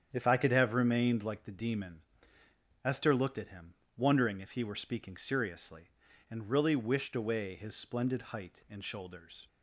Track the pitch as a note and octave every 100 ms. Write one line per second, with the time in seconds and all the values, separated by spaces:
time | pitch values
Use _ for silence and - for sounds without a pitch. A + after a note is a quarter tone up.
0 | _ B2 B2 B2 C3+ B2 B2+ A#2+ B2 A#2+
1 | B2 A#2 G#2+ G#2+ - F#2 A#2 A2 F#2 E2
2 | _ _ - _ _ _ _ _ C3 C3+
3 | D#3 C3 C3+ - F#2 F2+ E2+ - _ -
4 | C3+ D3 A#2 G2 F#2+ B2+ A2 G2+ - A2+
5 | - F#2 - C3+ G#2 E2+ - D#2+ E2+ _
6 | _ - _ A2+ G#2 C#3 D3+ D3 A2 C3+
7 | - B2 A2 A2+ G2 F#2 G#2+ - - A#2+
8 | B2 B2+ - A2+ F2+ - _ G2+ - G#2+
9 | F2+ F2 D#2+ - - _